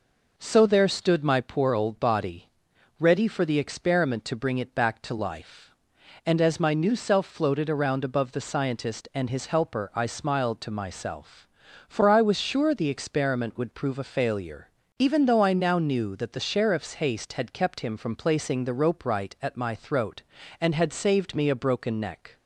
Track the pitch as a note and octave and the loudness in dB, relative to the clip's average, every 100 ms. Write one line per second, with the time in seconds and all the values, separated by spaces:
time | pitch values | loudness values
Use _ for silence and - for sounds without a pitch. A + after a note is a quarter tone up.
0 | _ _ _ _ - A3+ A3 G3+ G3 - | _ _ _ _ 2 6 6 6 4 0
1 | - E3+ D3 C3 - - C3 A2+ G#2+ A2 | 0 2 2 0 0 -2 0 2 -2 0
2 | B2 G#2+ G2 E2+ _ _ _ _ _ _ | 0 2 -2 -10 _ _ _ _ _ _
3 | E3 F3 A3 - E3 D3 C3 - F3 F3 | 4 4 2 0 0 0 -2 -4 0 2
4 | D3+ A2+ - A#2 C3+ B2+ A#2+ - A#2 - | 2 -2 -6 -4 -2 -2 -2 0 0 0
5 | - A2 G2 D#2 - - - _ _ _ | -10 -6 -4 -6 -14 -20 -20 _ _ _
6 | - - - E3 E3 D#3 D#3 D3+ F3 A#3+ | -20 -8 -2 2 2 2 0 2 2 0
7 | - G3 - - D3+ C#3 D#3 D3 C#3+ C3+ | 2 0 0 -2 0 0 -2 0 0 0
8 | C3+ C#3+ C3 C#3+ - D3+ C3+ A#2 A#2+ - | -2 -2 -2 -6 -4 -2 -2 -2 -6 -8
9 | - C#3 B2+ C3 - D#3+ E3 A2+ G2+ - | -8 -6 -4 -4 -2 -2 0 -4 -4 -4
10 | A#2 - D3 C#3 B2 A2+ - G#2+ F#2+ - | -4 -4 -2 0 -2 -4 -8 -8 -8 -8
11 | G#2 D#2 - - _ _ - - - - | -10 -10 -14 -20 _ _ -20 -20 -12 2
12 | G3+ G#3+ G#3+ G3 - C4 D#4 C#4+ D3 - | 6 6 4 0 -2 0 0 0 -2 -4
13 | - D3+ C#3 B2 A2+ - A#2+ - C#3+ C3 | -4 -2 0 0 -4 -4 -8 -4 -4 -4
14 | C3 - A#2+ G#2 E2+ D2 - _ _ _ | -6 0 0 0 -6 -14 -20 _ _ _
15 | C4 D4+ B3+ A#3 G3 F#3 F3+ F3+ D#3 B2+ | 2 4 4 4 4 2 2 2 2 0
16 | G#2+ G2 A#2+ C3 - G3+ A3 E3 - - | -2 -4 -6 -6 -4 0 0 0 -4 -4
17 | D3+ A2 - - A#2+ - F3+ - B2 A2 | -4 -4 -8 -8 -8 -2 -4 -2 -6 -6
18 | A2+ A2 E3 D#3 - B2+ B2+ B2 D#3 E3+ | -6 -4 -2 -2 -2 -4 -2 0 0 0
19 | B2+ G#2 G2 - C#3 - A#2+ A2 - C#3+ | -2 -2 -4 -8 -8 -6 -6 -6 -2 -2
20 | G#2 - _ - - - E3 D#3 E3 - | -2 -8 _ -20 -20 -4 -2 0 -2 0
21 | G#3 G3 F3+ - D3 B2+ C3+ B2 B2 A2 | 0 0 0 -2 0 0 0 -2 -2 -4
22 | G#2 D#2+ - _ | -6 -10 -20 _